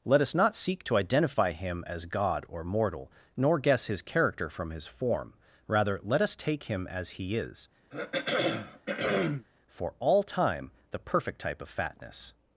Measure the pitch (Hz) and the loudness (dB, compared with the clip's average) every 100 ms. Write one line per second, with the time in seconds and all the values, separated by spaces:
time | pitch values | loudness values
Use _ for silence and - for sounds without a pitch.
0 | 117 143 139 160 214 - - 185 - 107 | 4 4 4 2 2 4 2 0 2 2
1 | 90 131 160 - 92 82 92 87 - 85 | 4 2 4 2 2 0 -4 -4 -4 -8
2 | 82 101 98 78 - 85 87 104 107 78 | -4 0 2 0 -4 -8 -2 2 2 0
3 | 67 - _ - 135 165 143 127 - 98 | -12 -18 _ 0 2 4 4 4 2 -2
4 | - 165 135 - 80 - 82 80 - - | -2 0 0 0 -6 -4 -6 -6 -10 -4
5 | 123 85 58 - _ _ - 107 101 98 | 0 0 -4 -16 _ _ 0 2 2 0
6 | 98 143 202 - - 151 - 98 92 92 | 0 2 2 0 -2 -4 -2 -4 -2 -4
7 | 90 - 92 110 67 - - _ _ - | -6 -4 -2 -2 -2 -6 -10 _ _ -10
8 | - - - - - 110 107 - - 202 | -4 -4 -2 0 0 -2 -8 -12 -8 -2
9 | 208 196 165 143 - _ _ - 87 - | 0 2 2 -2 -8 _ _ -8 -8 -2
10 | 127 196 196 - 147 76 67 _ _ - | 4 4 2 0 0 0 -6 _ _ -10
11 | - 175 - - - 73 73 - 82 - | -2 -2 -2 -6 -6 -6 -8 -6 -6 -6
12 | - - - _ _ | -10 -10 -10 _ _